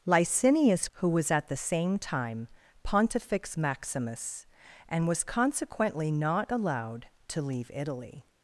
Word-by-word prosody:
Licinius 190 - +5
Who 180 - -1
was 165 -3 +2
at 150 -2 +2
the 140 - -4
same 180 +6 0
time 115 - -5 0.4
pontifex 215 -1 0
maximus, 135 -6 -4 0.4
and 165 0 0
was 170 -1 +2
consequently 230 - 0
not 155 +9 0
allowed 125 - -3 0.2
to 160 - -4
leave 130 -4 -5
Italy. 140 -2 -8
165 Hz, 120 wpm, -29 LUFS, 140-200 Hz, 0.4 s, Licinius